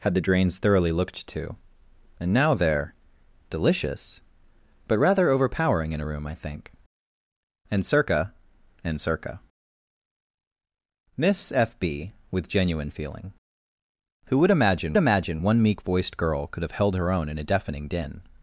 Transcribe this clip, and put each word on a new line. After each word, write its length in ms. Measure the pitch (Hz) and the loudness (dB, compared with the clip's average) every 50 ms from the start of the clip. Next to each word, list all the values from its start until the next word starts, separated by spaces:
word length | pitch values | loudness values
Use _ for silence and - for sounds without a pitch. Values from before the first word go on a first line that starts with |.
had 140 | - 104 87 | 0 0 0
the 60 | 90 | 0
drains 360 | 85 95 92 92 92 90 85 | 2 2 4 4 4 2 0
thoroughly 340 | - - 104 101 95 87 82 | 0 2 4 4 4 4 2
looked 360 | 80 85 92 - - - - | 2 0 -2 -2 -4 -10 -10
to, 280 | - - 78 76 - - - - - _ _ _ - - _ - - - - | -8 -8 -8 -8 -8 -12 -16 -18 -20 _ _ _ -20 -20 _ -20 -20 -12 -6
and 140 | 87 90 98 | -2 0 2
now 220 | 127 147 160 139 | 2 2 2 2
they're... 400 | 87 87 80 76 73 71 - _ _ _ _ _ _ _ - _ _ _ _ | 2 2 2 2 0 -2 -6 _ _ _ _ _ _ _ -20 _ _ _ _
delicious, 720 | - 78 87 139 185 - - 71 - - - - - - _ _ _ _ - _ _ _ _ _ _ _ _ | -4 0 2 2 2 0 -2 -6 -6 -8 -12 -14 -14 -16 _ _ _ _ -20 _ _ _ _ _ _ _ _
but 100 | - 113 | -2 0
rather 320 | 104 135 175 196 190 180 151 | 2 2 2 4 2 4 2
overpowering 640 | 135 131 135 123 - - 165 156 110 82 80 80 | 4 2 2 0 0 -2 0 0 0 0 -2 -4
in 100 | 80 76 | -4 -6
a 40 | 76 | -4
room, 220 | 76 76 73 76 | -6 -6 -6 -6
I 80 | 73 78 | -8 -10
think! 380 | - - 76 73 - - - - _ _ _ _ _ _ _ _ _ _ _ _ _ _ _ _ _ _ _ | -8 -10 -10 -10 -10 -14 -18 -20 _ _ _ _ _ _ _ _ _ _ _ _ _ _ _ _ _ _ _
And 140 | 107 98 92 | -2 -2 0
circa, 480 | - - 147 - - 87 76 85 101 - - _ _ _ _ - _ _ _ | 2 2 2 2 2 0 0 0 -4 -8 -20 _ _ _ _ -20 _ _ _
and 160 | - 85 78 76 | -6 -4 -4 -2
circa. 420 | - 85 80 - - - 62 - - _ _ _ _ _ _ _ _ _ _ _ _ _ _ _ _ _ _ _ _ _ _ _ _ _ _ _ _ _ _ _ _ _ _ - | -2 -2 -2 -2 -4 -12 -12 -12 -18 _ _ _ _ _ _ _ _ _ _ _ _ _ _ _ _ _ _ _ _ _ _ _ _ _ _ _ _ _ _ _ _ _ _ 0
MISS 340 | 143 190 202 - - - | 0 2 2 2 -2 0
F 260 | - 127 113 - - _ | 2 0 0 0 -2 _
B 340 | 95 82 71 71 78 101 - - - _ | -4 -4 -2 -4 -8 -10 -14 -20 -14 _
(with 180 | - 92 82 - | -4 -4 -4 0
genuine 420 | - 101 92 90 82 78 73 73 | 0 0 2 2 0 -2 -4 -6
feeling). 440 | - - 76 73 76 - - 95 - _ _ _ _ _ _ _ _ _ _ _ _ _ _ _ _ _ _ - | -8 -8 -8 -8 -10 -12 -14 -16 -16 _ _ _ _ _ _ _ _ _ _ _ _ _ _ _ _ _ _ -2
Who 100 | 127 135 | 2 2
would 120 | 165 185 | 4 4
imagine 480 | 202 156 117 101 92 78 - 78 - | 4 4 4 4 2 2 -2 0 2
imagine 460 | 208 170 127 104 95 82 - 82 78 | 2 4 4 4 2 2 -2 -4 0
one 200 | 87 101 110 117 | 2 2 4 6
meek 200 | 110 107 101 - | 4 4 2 0
voiced 360 | - 92 90 92 90 - - | -2 0 0 0 0 -2 -4
girl 300 | - 87 80 78 71 73 | -2 -2 0 0 -2 -4
could 140 | - - - | -6 -6 -6
have 160 | 82 80 - | -6 -6 -2
held 180 | - 104 101 92 | 0 0 0 2
her 140 | 92 85 87 | 0 0 0
own 200 | 95 90 78 76 | 0 0 -2 -4
in 80 | 78 | -6
a 60 | 78 76 | -6 -2
deafening 440 | - 98 98 - - 73 71 73 | -2 -2 -2 -2 -4 -8 -8 -6
din! 360 | 71 85 85 76 69 - 82 - - - - | -6 -4 -4 -6 -6 -10 -14 -18 -20 -20 -20